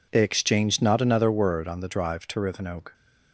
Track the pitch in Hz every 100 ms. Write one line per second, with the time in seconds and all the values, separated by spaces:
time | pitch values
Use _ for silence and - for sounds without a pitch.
0 | _ 117 104 - - 107 107 - 110 113
1 | 120 113 113 107 98 82 85 87 92 101
2 | 82 85 - 110 98 90 92 87 - _
3 | _ _ _